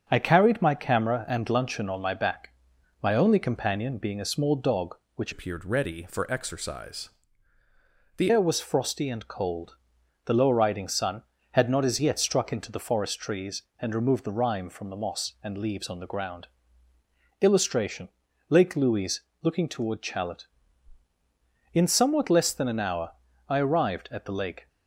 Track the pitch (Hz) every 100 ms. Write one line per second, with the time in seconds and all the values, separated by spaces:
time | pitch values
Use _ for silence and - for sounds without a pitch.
0 | _ 123 - 170 214 226 165 143 - 117
1 | 110 120 110 123 110 120 127 - 98 95
2 | 95 95 98 - - _ _ _ _ _
3 | 101 110 202 208 - 117 107 98 123 113
4 | 104 101 98 - 143 143 135 101 87 -
5 | _ - 107 - 92 85 87 127 113 82
6 | 87 - 92 127 - - - 65 52 -
7 | - _ _ _ _ _ _ _ _ _
8 | _ - 185 226 170 - - 143 123 -
9 | 143 113 - - 92 85 85 _ _ _
10 | _ _ - 117 135 120 107 104 95 -
11 | 98 104 _ _ _ 127 120 131 135 117
12 | 147 113 - 135 - 117 - 104 - 113
13 | 98 - - 101 98 - _ _ 117 110
14 | 123 127 110 104 123 101 90 - 101 95
15 | 104 87 - _ 107 98 107 95 - 87
16 | 90 98 95 87 78 _ _ _ _ _
17 | _ _ _ _ 196 196 - 123 101 -
18 | 92 _ _ _ _ 165 180 147 131 107
19 | 95 - _ _ 165 175 160 - 110 110
20 | - 98 90 85 - _ _ _ - -
21 | _ _ _ _ _ _ _ 165 175 -
22 | 254 302 - 170 - - 127 113 98 87
23 | 82 _ _ _ _ 139 139 165 113 87
24 | - 107 - 98 95 - _ _